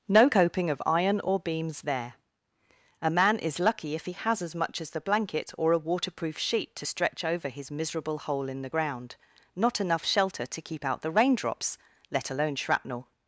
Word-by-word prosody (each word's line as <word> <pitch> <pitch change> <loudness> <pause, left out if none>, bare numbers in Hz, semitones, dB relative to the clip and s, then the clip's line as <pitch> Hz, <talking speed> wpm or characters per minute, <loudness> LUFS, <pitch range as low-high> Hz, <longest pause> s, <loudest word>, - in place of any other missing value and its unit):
No 220 +6 +9
coping 180 - +4
of 145 - -2
iron 190 +5 +3
or 190 +1 +1
beams 160 -3 -4
there. 125 -4 -3 0.9
A 160 - +2
man 190 +6 +5
is 160 -2 -3
lucky 200 -6 +1
if 160 - -6
he 180 - -4
has 220 +2 -1
as 170 -2 -6
much 165 0 -2
as 160 - -7
the 160 - -5
blanket 200 -3 -1
or 160 +1 +3
a 170 - +5
waterproof 165 0 -3
sheet 230 - 0
to - - -6
stretch 175 0 -1
over 165 -2 -1
his 140 0 -10
miserable 155 0 -3
hole 140 -2 -3
in 135 0 -6
the 130 - -8
ground 130 -5 -3 0.4
not 235 +3 +2
enough 165 -4 +1
shelter 190 -2 +2
to 160 - -7
keep 155 -2 -9
out 135 -1 -1
the 160 - -2
raindrops, 240 +8 +2 0.3
let - - -2
alone 145 +1 -1
shrapnel. 125 -1 -1
165 Hz, 195 wpm, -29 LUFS, 150-190 Hz, 0.9 s, No